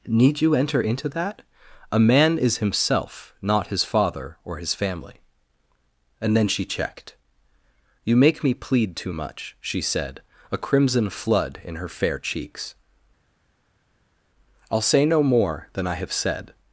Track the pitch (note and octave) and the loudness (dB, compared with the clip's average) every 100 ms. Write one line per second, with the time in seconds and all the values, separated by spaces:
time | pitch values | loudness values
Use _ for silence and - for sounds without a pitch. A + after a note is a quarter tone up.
0 | - A2+ C3 D3 D#3+ C3+ C#3+ C3+ G#2 B2 | 0 4 4 4 2 2 2 0 0 -2
1 | D3 D#3 F#3 - _ _ - - - A2+ | -4 -6 -8 -8 _ _ -20 -20 -2 4
2 | A2+ C3 D#3 E3 B2+ - G#2 - - A#2 | 6 6 4 2 0 0 -2 -2 0 -2
3 | - - - _ G2 G#2+ G2+ G2 - A2 | -2 -16 -20 _ -2 -2 0 -4 0 0
4 | F#2+ E2+ C2+ - - D#2 D#2+ - G2 F2 | 0 -2 -12 -14 -10 -8 -6 -4 -4 -4
5 | C2 - _ _ _ _ _ _ _ _ | -12 -20 _ _ _ _ _ _ _ _
6 | _ _ A2 A2 G#2 - F#2 - - - | _ _ 0 2 2 -2 -4 -4 -6 -8
7 | - _ _ _ _ _ _ _ _ _ | -20 _ _ _ _ _ _ _ _ _
8 | - A#2+ C#3+ D#3 C#3+ A#2+ - B2+ G#2+ E2+ | 0 4 4 4 -2 -2 -2 0 0 -4
9 | F#2+ E2 D2 - - _ - F#2+ - E2+ | -8 -6 -8 -10 -18 _ -6 -6 -4 -4
10 | C#2 C2 _ _ - - - C#3 C#3 A#2+ | -6 -12 _ _ -10 -8 0 2 4 2
11 | G#2 - - G#2 C#2+ C#2 F2 E2 F2 - | -2 -4 0 0 0 -8 -12 -10 -10 -2
12 | F2+ C#2 - D#2+ D2 - - - _ _ | -2 -2 -6 -6 -8 -12 -14 -16 _ _
13 | _ _ _ _ _ _ _ _ _ _ | _ _ _ _ _ _ _ _ _ _
14 | _ _ _ _ _ _ _ A2+ - C#3 | _ _ _ _ _ _ _ -2 2 4
15 | D3+ D#3+ C#3+ B2 F#2 D2+ - - F#2 E2+ | 4 4 4 4 2 -2 -8 -4 -4 -4
16 | - - G2 - - - _ | -6 -4 -4 -4 -10 -20 _